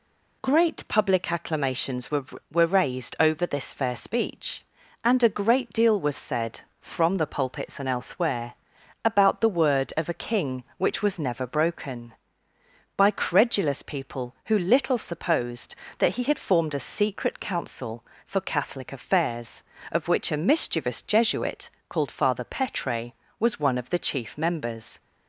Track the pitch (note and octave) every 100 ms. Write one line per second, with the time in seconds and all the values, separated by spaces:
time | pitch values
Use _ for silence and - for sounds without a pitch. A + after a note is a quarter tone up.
0 | _ _ _ _ - D4 E4+ - - G#3+
1 | G3 F#3+ - E3+ - D#3 C#3 C3 - B2+
2 | - D3 C3 - _ E3 E3 F#3+ D3 B2+
3 | - - D#3+ D#3 F3 C#3+ - - B2+ B2
4 | - B3 D#3+ - - - _ _ - _
5 | A#3+ B3+ A#3+ - G3+ C4 B3 G#3+ A3+ G#3
6 | D3 - - B2 A#2 - - _ - -
7 | E3 F#3+ D#3 - C3 - - - C3+ B2
8 | - - E3 A#2+ A#2 - _ _ - _
9 | A3+ G#3 G3 - A3+ F3 D3+ C#3 C3+ -
10 | D#3 - - A3 C#3+ B2+ - _ F#3 -
11 | G#3 F3+ C#3 - B2+ D3+ E3 - C#3+ B2
12 | A#2+ - _ _ _ _ _ _ _ -
13 | G3 - - F3 A#3 - D#3 C#3 - C#3
14 | C3+ C#3 B2 _ - G#3+ F3 C4+ - B3
15 | - E3+ - D3+ A#2+ A#2+ - - - -
16 | - G3+ B3 D4 - E3+ D#3+ C#3+ - -
17 | G#3+ - - - - F3+ - - A#2+ A#2
18 | _ - _ G3 - D3+ - C3+ B2+ C3
19 | - F#3+ C#3 A#2 A#2 - _ - - E3+
20 | - F3 - D3+ F3+ D#4 - E3 B2+ -
21 | - G#3+ A3+ B2+ A2+ - - _ _ E3+
22 | D3 - C#3 B2+ A#2+ - C4 - C#3 A#2
23 | A#2+ _ _ _ A#3 - C#3+ B2 A#2+ F3
24 | - C#3 A2 - E3 E3+ A#2+ A2+ - -
25 | _ _